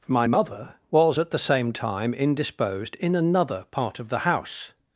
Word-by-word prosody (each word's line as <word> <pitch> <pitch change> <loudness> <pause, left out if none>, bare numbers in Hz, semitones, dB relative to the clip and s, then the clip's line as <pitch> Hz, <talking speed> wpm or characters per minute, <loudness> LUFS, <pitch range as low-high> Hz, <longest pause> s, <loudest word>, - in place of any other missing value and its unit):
My 120 -2 +3
mother 120 - 0 0.2
was 160 -1 +5
at 165 +1 0
the - - -1
same 125 -4 +1
time 115 +1 -3
indisposed 140 -7 -2
in 175 0 0
another 170 - +1
part 125 -7 -4
of 120 -3 -11
the - - -2
house. - - -2
130 Hz, 170 wpm, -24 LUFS, 115-160 Hz, 0.2 s, was